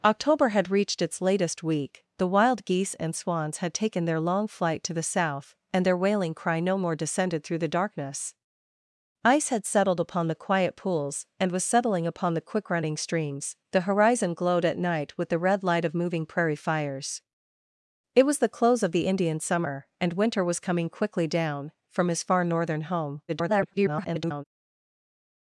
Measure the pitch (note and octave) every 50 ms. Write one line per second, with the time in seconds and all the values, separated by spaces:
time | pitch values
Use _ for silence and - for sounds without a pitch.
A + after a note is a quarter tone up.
0 | - G#3+ G#3+ _ - C#4+ D#4 D4 D4 A#3 G3+ G#3 F3+ F3+ G3 G3+ G3+ - - -
1 | F3+ D#3+ - - F#3 F#3 G3 G3 F3+ E3 - - - D#3+ D#3+ D3 C#3 - - -
2 | _ _ _ - F#3 F3+ F#3+ G3 A3 B3+ B3+ G3+ - - F#3 F3+ G3 - - -
3 | E3 D#3+ E3 - - F#3 E3+ E3 D#3 D#3 D3+ - F#3+ E3+ - - A3 A3 - F#3
4 | E3+ E3+ D#3+ D#3+ D#3+ E3+ F3+ G3 G#3+ G#3 - - F3+ E3 D#3+ - - - E3 E3
5 | E3 - - G3 E3+ D#3 C#3 C#3 - - _ _ _ _ - F#3 F#3 F#3 F3+ F3
6 | F#3 G3 G#3+ G#3 F#3 D#3+ D#3+ - - F3+ E3 E3 E3+ F#3 F#3+ G3 F#3 E3+ D#3+ -
7 | D#3+ D3+ - - F#3 F#3 E3 D#3 - - E3+ D#3+ E3+ D3+ E3 F3 F#3+ G#3 _ D#3+
8 | C#3+ C3+ C#3 - - - _ _ _ _ _ _ _ _ _ _ _ _ _ _
9 | _ _ _ _ - A3+ C4+ D4+ - - B3 G#3+ - - - G#3 G3 G3+ F3+ E3
10 | E3 - - F3+ E3+ D#3+ D#3+ _ - - G3 F#3+ F#3 E3 - - - F#3+ F3+ D3+
11 | C#3+ C#3+ C#3+ - - _ _ _ F#3 F#3 F3 F#3 - - - A#3 A#3+ A#3 G3+ F3
12 | E3 E3+ D#3+ - - F3 E3 E3 _ - - G#3+ - - F3+ E3+ D#3+ D#3 D3+ -
13 | - - E3+ E3 D#3 D3 C#3 C#3 - - - _ _ _ - F#3+ E3+ G3+ G3 G#3
14 | G#3 A3+ B3 A#3+ G#3 F3 E3+ - F3+ F3+ F3+ F3 E3+ E3 - - F3+ F3 E3+ D#3
15 | C#3+ - - - F3 _ E3+ E3 F3 F#3 G3 G3+ G3 F3+ E3+ E3+ E3 D#3+ D3+ E3+
16 | F3 F3 E3+ E3 D#3 - - F3+ E3+ D#3+ D3+ - - F3 D#3+ D#3 D3 C#3+ C3+ C3+
17 | - - - - _ _ _ _ _ _ _ _ _ _ _ _ _ _ _ _
18 | _ _ _ B3 C4 C#4+ D4 - - A3 - - A#3 A#3 B3 A#3 G#3 F3 E3 F3
19 | - F#3 F#3+ F#3 F3+ D#3+ D#3 D#3 - - F#3 E3+ E3+ D3+ C#3 C#3 - _ _ _
20 | F3+ F3 E3+ F#3 G#3 A#3 - G#3+ F3+ F3 F3 - - - F3 F3 E3+ E3 - -
21 | G#3+ G#3 - F#3 E3 D3+ - E3 E3 D#3 D3 C#3+ C#3 D#3 _ _ _ _ _ -
22 | F3 F3 E3+ - - - F#3 F3+ F3 F3 E3+ E3 E3+ D#3+ D#3 D3+ D#3 D#3 F#3 E3+
23 | D#3 C#3+ C#3+ D3 _ - E3 - E3+ E3+ G#3+ G3+ F#3+ _ _ G3 G3+ F3 D3 D#3
24 | - - E3 E3 D#3+ E3 D3+ D3 C#3+ _ _ _ _ _ _ _ _ _ _ _
25 | _ _ _ _ _ _ _ _ _ _